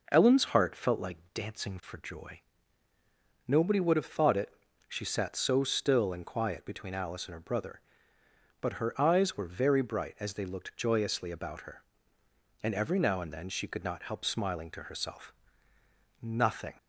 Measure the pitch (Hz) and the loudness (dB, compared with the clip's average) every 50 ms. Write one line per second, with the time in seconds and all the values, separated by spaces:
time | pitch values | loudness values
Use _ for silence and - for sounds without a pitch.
0 | _ - 156 156 196 240 254 269 - - - 113 92 85 - - - 127 117 104 | _ 6 6 8 10 10 8 8 6 6 6 4 4 4 0 -2 0 0 0 0
1 | 95 92 90 82 82 _ _ - 104 110 107 - - 101 95 92 - - - 85 | -2 -6 -6 -10 -16 _ _ -6 -6 -6 -8 -8 -8 -8 -8 -8 -10 -12 -14 -12
2 | - - 85 76 - - 80 - _ _ _ _ _ _ _ _ _ _ _ _ | -12 -12 -12 -12 -12 -14 -16 -16 _ _ _ _ _ _ _ _ _ _ _ _
3 | _ _ _ _ _ _ _ _ _ - 135 156 165 185 202 202 180 170 160 160 | _ _ _ _ _ _ _ _ _ 2 4 4 4 4 2 2 4 4 4 2
4 | 135 - - - 156 139 101 98 104 - - _ _ _ _ _ _ _ - - | 2 -2 0 4 4 4 4 4 0 -4 -8 _ _ _ _ _ _ _ -10 -8
5 | 104 - - - 101 92 - - - - 127 135 139 - - - - 143 135 123 | -6 -4 -2 -2 -2 -2 -4 -4 0 2 2 2 2 0 -4 -2 2 4 4 4
6 | 107 92 90 90 85 - - 117 113 107 87 - _ - 104 - - 95 95 95 | 4 2 -2 -6 -8 -6 -4 -2 -2 -2 -2 -4 _ -10 -10 -10 -8 -6 -6 -4
7 | 92 85 87 90 - - 90 85 85 - 123 113 92 - - - _ _ _ _ | -4 -4 -6 -8 -10 -10 -12 -14 -6 -4 -4 -4 -4 -6 -14 -16 _ _ _ _
8 | _ _ _ _ _ _ _ _ _ _ _ _ - 123 104 - 117 117 - - | _ _ _ _ _ _ _ _ _ _ _ _ -4 -4 -2 -2 -4 -4 0 2
9 | 143 160 175 185 196 185 - - 95 85 90 90 127 143 139 135 127 110 117 98 | 4 4 6 4 2 0 -2 -6 -8 -8 -2 0 2 4 4 4 2 0 -2 -2
10 | 80 - - - 104 101 - - 98 92 92 92 - - _ - - 117 113 110 | -2 -4 -6 -6 -8 -6 -4 -6 -6 -6 -6 -8 -8 -10 _ -4 0 2 2 2
11 | 104 98 - - - 87 85 80 - 78 78 78 - - - - _ _ _ _ | 2 0 -2 -4 -6 -8 -8 -6 -8 -8 -8 -10 -14 -16 -16 -18 _ _ _ _
12 | _ _ _ _ _ _ _ _ _ _ _ _ - 113 101 98 107 127 180 196 | _ _ _ _ _ _ _ _ _ _ _ _ -6 -4 -2 -2 -2 0 0 2
13 | 156 110 95 92 87 80 73 78 85 92 - - - 87 - 90 87 95 87 - | 2 0 0 -2 -4 -6 -8 -8 -10 -8 -6 -8 -8 -6 -8 -6 -4 -4 -6 -6
14 | - - 110 - - - - 113 104 95 90 82 82 82 - 85 80 - 76 - | -6 -8 -8 -4 -4 -4 -2 -2 -2 -2 -2 -4 -6 -10 -12 -12 -12 -10 -8 -8
15 | - - - - - - _ _ _ _ _ _ _ _ _ _ _ _ _ _ | -8 -8 -10 -12 -20 -20 _ _ _ _ _ _ _ _ _ _ _ _ _ _
16 | _ _ _ _ 120 113 113 117 120 110 - - - 80 - - _ | _ _ _ _ -8 -4 2 4 4 4 2 -2 -10 -12 -12 -12 _